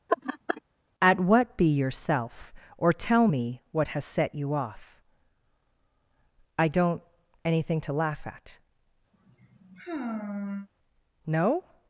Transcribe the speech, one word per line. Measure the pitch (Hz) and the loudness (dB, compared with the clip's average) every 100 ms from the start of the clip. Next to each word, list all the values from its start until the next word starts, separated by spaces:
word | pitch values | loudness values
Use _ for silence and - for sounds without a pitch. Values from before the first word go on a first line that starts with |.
| _ 320 254 320 - - _ _ _ _ | _ -4 -4 -12 -8 -10 _ _ _ _
"At | 185 180 | 4 4
what | 180 226 247 - | 4 4 4 2
be | 165 | 2
yourself | 143 131 - - 143 117 - - - - - | 4 0 -4 -2 -2 -2 -12 -20 -20 -20 0
or | 170 | 0
tell | 165 - 233 | 0 2 4
me | 226 139 120 123 _ | 4 2 -2 -8 _
what | 156 147 | -2 -2
has | 147 | -4
set | - - 151 | -4 -2 -2
you | 147 143 | -2 -4
off | 147 120 98 - _ _ _ _ _ _ _ _ _ _ _ _ _ _ _ _ - | -4 -4 -10 -20 _ _ _ _ _ _ _ _ _ _ _ _ _ _ _ _ -2
I | 165 | 0
don't | 175 175 165 _ _ _ _ | 2 2 0 _ _ _ _
anything | 165 165 156 160 | 0 0 0 -2
to | 156 | -2
laugh | 143 160 147 | -2 -2 -4
at" | - - - - _ _ _ _ _ _ _ _ _ _ - - 349 320 240 220 208 202 202 202 202 _ _ _ _ _ - | -12 -14 -20 -20 _ _ _ _ _ _ _ _ _ _ -20 -20 -10 -8 -6 -6 -6 -8 -6 -8 -10 _ _ _ _ _ -4
"No?" | 160 190 330 - _ | 0 2 0 -6 _